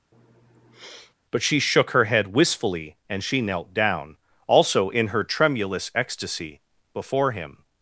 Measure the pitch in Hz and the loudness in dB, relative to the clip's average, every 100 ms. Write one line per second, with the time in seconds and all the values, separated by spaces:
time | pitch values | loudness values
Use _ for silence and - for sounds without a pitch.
0 | _ 117 120 120 _ _ _ - - - | _ _ _ _ _ _ _ -20 -20 -20
1 | - _ _ 120 - 147 - 156 127 131 | -20 _ _ -2 0 0 4 2 4 2
2 | 110 117 98 113 170 - 110 87 76 _ | 4 2 2 2 2 2 -4 -4 -8 _
3 | _ 98 - 135 104 90 85 101 107 85 | _ -8 -2 -2 -2 -4 -4 0 0 0
4 | 76 78 _ _ - 131 165 120 95 117 | -6 -18 _ _ 4 6 6 0 0 0
5 | 110 110 95 - 156 127 98 92 - 117 | 0 -2 -4 0 0 2 -2 -4 -4 -4
6 | 127 - 90 - 80 73 _ _ _ 104 | -4 -8 -8 -8 -10 -14 _ _ _ -12
7 | - 135 139 107 76 64 _ _ | -4 0 0 -2 -12 -16 _ _